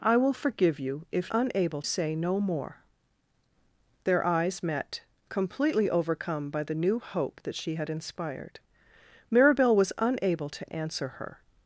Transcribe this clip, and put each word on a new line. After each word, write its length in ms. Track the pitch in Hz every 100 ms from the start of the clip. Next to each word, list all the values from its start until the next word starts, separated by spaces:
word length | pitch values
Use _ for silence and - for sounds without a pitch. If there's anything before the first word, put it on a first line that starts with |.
"I 140 | 214 240
will 160 | 262
forgive 460 | 254 277 - 175 147
you 260 | 131 143 165
if 200 | 180 180
unable 520 | 226 254 196 170 151
say 320 | - - 156 160
no 240 | 170 196
more." 420 | 196 160 - - _ _ _ _ _ _ _ _ _ _ _ _
Their 240 | - 180 -
eyes 380 | 170 170 180
met. 380 | 170 143 - - _ _ _
Completely 600 | 202 190 - 294 220 208
overcome 640 | 170 165 160 - 151 143
by 140 | 151
the 100 | 151
new 240 | 156 175 233
hope 420 | - 180 139 -
that 100 | -
she 220 | - - 160
had 120 | 151
inspired, 720 | 156 - - 165 135 - - _ _ _ - - - _
Mirabel 460 | 233 285 277 247 208
was 160 | 190 -
unable 520 | 226 262 190 165 147
to 220 | - -
answer 360 | 160 156 - 131
her. 320 | - - - _ _